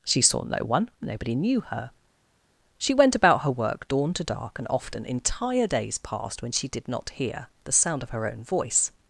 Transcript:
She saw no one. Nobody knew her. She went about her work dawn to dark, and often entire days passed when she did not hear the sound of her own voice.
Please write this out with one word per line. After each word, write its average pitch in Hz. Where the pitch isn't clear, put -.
She -
saw -
no -
one. 143
Nobody 117
knew 220
her. 113
She -
went 262
about 175
her 143
work 120
dawn 143
to -
dark, 117
and 123
often 113
entire 233
days 110
passed -
when 120
she -
did -
not -
hear 127
the -
sound 156
of -
her 113
own 110
voice. -